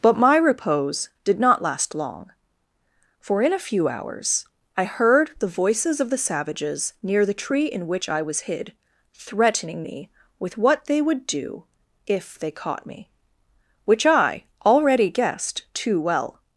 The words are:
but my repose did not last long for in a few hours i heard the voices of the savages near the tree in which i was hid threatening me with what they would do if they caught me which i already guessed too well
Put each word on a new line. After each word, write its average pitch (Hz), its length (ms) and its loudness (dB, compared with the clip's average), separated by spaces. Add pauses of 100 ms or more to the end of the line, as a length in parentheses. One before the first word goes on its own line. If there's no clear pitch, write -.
but 226 160 6
my 254 200 6
repose 156 720 0 (140)
did 196 160 0
not 247 220 2
last 147 320 -4
long 143 380 -10 (880)
for 202 240 0
in 320 100 2
a 381 60 -2
few 185 280 -2
hours - 600 -6 (280)
i 185 100 0
heard 262 540 2
the 214 80 -2
voices 220 520 0
of 254 100 0
the 262 80 -2
savages 147 760 -4 (100)
near 202 220 2
the 202 80 -2
tree 277 320 -2
in 180 220 -6
which 180 220 -4
i 156 120 -2
was 156 200 -4
hid - 320 -8 (400)
threatening 202 720 -2
me 156 280 -12 (280)
with 185 180 -6
what 262 300 2
they 294 160 0
would 285 240 -2
do - 380 -8 (420)
if 196 320 -4
they 156 140 -6
caught - 340 -8
me - 240 -18 (760)
which 226 200 4
i 226 380 4 (200)
already 254 460 4
guessed - 540 -4 (100)
too 202 260 0
well 151 400 -4 (160)